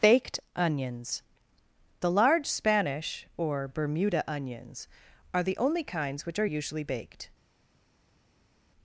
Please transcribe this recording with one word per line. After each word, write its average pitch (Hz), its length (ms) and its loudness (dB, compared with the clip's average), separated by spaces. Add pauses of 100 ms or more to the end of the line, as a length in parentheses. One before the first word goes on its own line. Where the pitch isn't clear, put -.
BAKED 220 380 6 (160)
ONIONS. 131 640 -2 (760)
The 175 100 2
large 247 380 4
Spanish 175 880 -2
or 143 300 0
Bermuda 156 640 0
onions 131 580 -8 (460)
are 180 80 2
the 180 160 0
only 320 240 0
kinds 143 420 -4
which 165 140 -6
are 214 80 0
usually 151 400 -4
baked. - 460 -8 (1600)